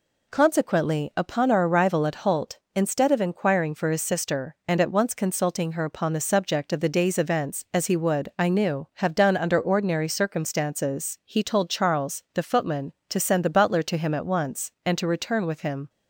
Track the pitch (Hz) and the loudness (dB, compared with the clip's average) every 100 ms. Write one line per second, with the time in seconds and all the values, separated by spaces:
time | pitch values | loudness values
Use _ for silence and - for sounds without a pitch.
0 | _ _ _ - 311 311 - 170 147 156 | _ _ _ 4 4 4 2 0 2 -2
1 | 147 - 180 240 254 208 175 175 190 170 | -2 -4 -4 0 4 4 4 4 4 2
2 | 151 - 208 160 - - _ 196 196 - | 0 0 0 0 -2 -14 _ -2 -2 2
3 | 269 269 180 - 196 190 156 151 160 160 | 2 2 0 0 2 2 0 -2 -2 -2
4 | - 170 - 143 131 - - 175 170 196 | -2 -4 -2 -4 -4 -10 -2 2 2 2
5 | 233 - 185 - 180 - 165 165 156 - | 0 -2 -4 0 -2 0 -4 -2 -6 -4
6 | 160 160 - 196 190 151 - 156 165 175 | -2 -2 0 0 0 -4 -2 -2 0 2
7 | 180 180 156 165 143 - - 180 170 175 | 0 0 0 -2 -2 -8 -4 -4 0 0
8 | 165 147 139 - 175 185 202 139 156 - | 2 0 -2 -2 0 2 0 -2 -8 -4
9 | 185 160 196 185 170 170 - 196 196 160 | -2 4 2 2 2 0 2 0 0 -2
10 | 156 - 202 170 156 - 147 147 143 139 | -2 -2 -2 -2 -4 -2 -4 -2 -4 -4
11 | - - _ 220 - 214 185 - 185 156 | -8 -12 _ -4 0 0 0 0 0 0
12 | 139 - _ - - 247 175 143 139 _ | -2 -8 _ -6 0 0 0 -4 -6 _
13 | _ 190 - 185 165 196 208 180 156 165 | _ -4 0 0 2 2 4 2 0 -2
14 | 160 151 180 185 139 - - _ - 175 | -2 -2 -2 -2 -2 -6 -12 _ -2 -2
15 | 170 170 - 226 170 156 156 139 143 _ | 0 -2 -2 -2 -2 -4 -4 -6 -10 _